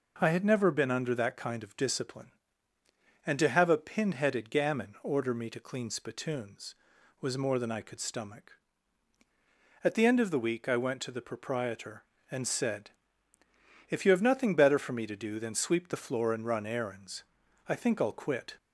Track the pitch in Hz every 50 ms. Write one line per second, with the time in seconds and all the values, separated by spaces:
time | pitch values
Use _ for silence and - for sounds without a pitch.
0 | _ _ _ - 196 160 165 180 196 208 220 202 202 180 147 147 143 127 127 127
1 | 127 120 120 117 117 127 - - - 123 117 113 104 98 - - 139 123 - -
2 | 117 - - - - 123 _ _ _ _ _ _ _ _ _ _ _ _ _ _
3 | _ _ _ _ _ 165 147 135 160 139 120 175 180 170 165 156 - - - -
4 | 220 196 151 127 151 139 131 117 110 113 - 147 143 147 151 127 98 98 104 -
5 | - 233 147 139 131 127 120 117 117 113 - 110 _ - - 131 120 110 - -
6 | _ 113 - - - 160 156 135 107 98 98 _ - - - _ _ _ _ _
7 | _ _ _ _ - 135 123 135 135 135 131 123 120 113 113 107 101 - - -
8 | - - - 123 107 101 104 - _ - - _ _ _ _ _ _ _ _ _
9 | _ _ _ _ _ _ _ _ _ _ _ _ _ _ _ _ - 175 - 226
10 | 220 233 254 247 233 190 160 131 113 113 117 113 - 135 127 120 127 127 131 127
11 | - - 123 127 - - - - - - 135 123 123 120 113 - - 110 110 110
12 | _ _ _ _ _ _ 143 131 127 - - - 139 117 104 104 104 - _ _
13 | _ _ _ _ _ _ _ _ _ _ _ _ _ _ - - _ _ 170 -
14 | - 196 185 180 208 247 262 262 262 220 175 156 147 139 143 135 - - 127 117
15 | 113 104 107 101 113 107 107 107 113 113 104 - - - 170 175 175 - - -
16 | - - 135 113 117 113 113 113 110 117 117 110 104 107 117 120 117 101 95 98
17 | 98 92 - - - _ _ _ _ _ _ _ _ - 156 - - 240 214 -
18 | 139 107 - - - - 135 113 - - - _ _ _